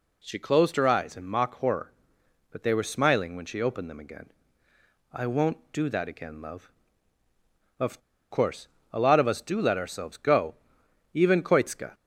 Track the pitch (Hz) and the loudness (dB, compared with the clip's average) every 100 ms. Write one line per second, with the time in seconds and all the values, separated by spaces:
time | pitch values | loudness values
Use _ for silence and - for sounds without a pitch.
0 | _ _ - 104 - 143 170 - 135 113 | _ _ -12 -12 2 4 4 2 4 2
1 | 80 - 92 110 123 - 131 92 - _ | 0 -12 -4 -2 -2 -2 -2 -2 -6 _
2 | _ _ _ _ _ - 117 110 107 - | _ _ _ _ _ -6 -2 0 -2 0
3 | 147 127 85 87 85 107 123 - 87 76 | 2 2 -2 -10 -8 -4 -4 -4 -10 -12
4 | 76 76 - _ _ _ _ _ _ _ | -14 -16 -18 _ _ _ _ _ _ _
5 | _ 127 123 127 156 - _ - 151 104 | _ -6 -2 2 0 0 _ -4 -2 -2
6 | 85 80 80 78 78 87 - _ _ _ | -4 -10 -12 -12 -12 -12 -16 _ _ _
7 | _ _ _ _ _ _ _ _ 127 - | _ _ _ _ _ _ _ _ -4 -4
8 | _ _ _ - 104 - - _ _ 113 | _ _ _ 0 0 -2 -20 _ _ 0
9 | 123 151 120 107 - 202 139 95 87 - | 4 4 4 -2 -4 -2 0 0 -4 -8
10 | 82 - - 135 82 - _ _ _ _ | -12 -6 2 2 2 -12 _ _ _ _
11 | _ 151 180 185 175 160 - - - - | _ 0 4 2 4 2 2 -6 -14 -14